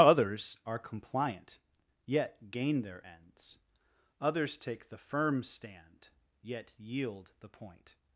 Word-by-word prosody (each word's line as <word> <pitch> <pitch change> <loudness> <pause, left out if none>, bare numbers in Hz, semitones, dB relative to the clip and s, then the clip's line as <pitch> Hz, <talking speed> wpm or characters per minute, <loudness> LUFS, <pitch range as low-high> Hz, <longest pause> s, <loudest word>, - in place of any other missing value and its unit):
Others 105 +1 +9
are 115 +1 -2
compliant, 110 -2 -3 0.5
yet 105 -3 0
gain 135 +3 +2
their 90 -4 -11
ends. 85 -1 -17 0.6
Others 150 0 +2
take 120 -6 -7
the - - -12
firm 145 -2 +2
stand, 95 -9 -9 0.3
yet 115 0 -8
yield 110 -4 -5
the - - -16
point. - - -18
115 Hz, 120 wpm, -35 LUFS, 100-135 Hz, 0.6 s, Others